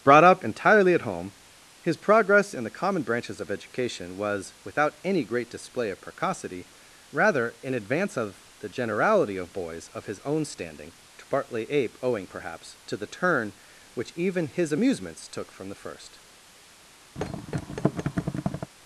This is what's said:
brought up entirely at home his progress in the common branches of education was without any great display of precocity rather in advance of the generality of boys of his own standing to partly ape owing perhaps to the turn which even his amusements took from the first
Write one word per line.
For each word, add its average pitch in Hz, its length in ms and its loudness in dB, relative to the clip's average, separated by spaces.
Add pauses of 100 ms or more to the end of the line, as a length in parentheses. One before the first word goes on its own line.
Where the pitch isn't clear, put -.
brought 143 200 10
up 185 200 8
entirely 180 520 6
at - 80 0
home 95 300 -6 (460)
his 165 160 -2
progress 202 600 4
in 127 80 -6
the 107 80 -6
common 180 320 -2
branches 113 360 -4
of 101 120 -8
education 92 680 -6
was 101 460 -4
without 147 400 -2
any 180 200 0
great 113 260 -4
display 110 420 -6
of 90 100 -10
precocity 92 680 -8 (440)
rather 143 500 2
in 131 140 -4
advance 127 420 -2
of 107 320 -6 (100)
the 107 100 -10
generality 120 680 0
of 90 160 -6
boys 82 380 -8
of - 160 -12
his 104 140 -10
own 147 260 -2
standing 78 480 -12 (240)
to - 80 -20
partly 123 440 -4
ape 131 320 0
owing 113 260 -2
perhaps 85 580 -12
to 123 100 -6
the 104 120 -8
turn 127 460 -2 (400)
which - 220 -6
even 175 320 -2
his 160 240 -2
amusements 151 560 -2
took - 240 -12
from 95 160 -14
the 98 80 -10
first - 460 -16 (2750)